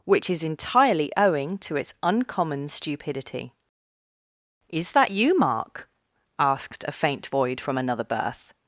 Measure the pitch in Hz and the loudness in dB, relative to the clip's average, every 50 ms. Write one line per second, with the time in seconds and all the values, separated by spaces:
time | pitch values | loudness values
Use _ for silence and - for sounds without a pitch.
0 | _ - 196 147 - - 180 156 160 156 156 - - - - 247 277 262 196 156 | _ 2 2 2 2 -2 -2 -2 -2 -4 -4 -6 -6 2 6 6 6 6 4 2
1 | 151 - - - 208 196 165 143 139 160 196 190 - - 156 139 - - - _ | 0 0 2 4 4 4 4 2 -2 -4 -6 -8 -6 -4 -4 -4 -4 -4 -8 _
2 | - 175 196 233 254 - - - 170 156 143 139 143 147 - - - 156 143 - | 0 0 2 2 0 -2 -2 -2 -2 0 -2 -4 -6 -6 -6 -6 -4 -6 -6 -6
3 | - 151 139 135 131 - - 127 135 127 _ _ _ _ _ _ _ _ _ _ | -6 -8 -6 -6 -8 -8 -10 -10 -10 -10 _ _ _ _ _ _ _ _ _ _
4 | _ _ _ _ _ _ _ _ _ _ _ _ _ _ - 160 175 - - 285 | _ _ _ _ _ _ _ _ _ _ _ _ _ _ -6 -4 -4 2 4 4
5 | 262 - 196 196 226 294 381 359 208 135 117 113 - - _ - - _ _ _ | 4 4 2 2 4 4 4 4 4 2 2 -2 -4 -8 _ -18 -18 _ _ _
6 | _ _ _ _ _ _ _ - 147 139 135 135 - - - - - - - - | _ _ _ _ _ _ _ 0 2 2 2 0 -4 -12 -10 -8 -8 -8 -4 -2
7 | - 147 139 98 - - - 139 127 123 127 127 - - 131 131 127 127 123 113 | -2 -2 0 -2 -6 -4 0 0 0 0 -2 -4 -4 -2 -2 -2 0 -2 -2 -2
8 | 113 _ 117 110 - 117 123 - - - _ _ _ | -2 _ -2 -2 -2 -4 -6 -8 -18 -20 _ _ _